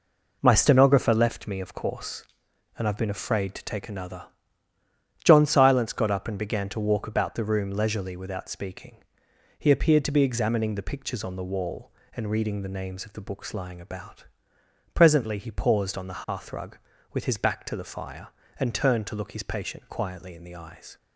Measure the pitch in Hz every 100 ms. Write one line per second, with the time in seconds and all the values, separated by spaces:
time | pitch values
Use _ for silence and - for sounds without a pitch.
0 | _ _ _ _ 131 113 - 131 135 135
1 | - 113 120 - - 98 92 - 107 107
2 | - - - _ _ _ _ - 113 104
3 | 107 98 - 110 98 - - 104 - 98
4 | 92 90 - _ _ _ _ _ _ _
5 | _ _ - 151 151 147 135 131 110 -
6 | 110 98 - 101 104 107 98 113 104 104
7 | - 107 87 - 104 107 98 98 110 107
8 | 95 90 95 92 - - 95 - - -
9 | _ _ _ _ _ _ 147 135 - 151
10 | 147 143 135 123 110 117 110 101 - -
11 | - 104 95 92 92 95 87 - - _
12 | _ - 107 110 107 101 98 95 95 92
13 | - - 98 101 - 104 90 87 87 95
14 | - - - _ _ _ _ _ _ -
15 | 170 147 110 104 107 - 123 104 95 -
16 | 92 92 - 95 - - 92 - _ _
17 | _ 123 - 110 113 - - 98 87 -
18 | 82 - - _ _ - 127 - 139 117
19 | 104 104 104 110 - 110 92 - _ -
20 | 95 90 92 85 87 87 80 78 - -
21 | _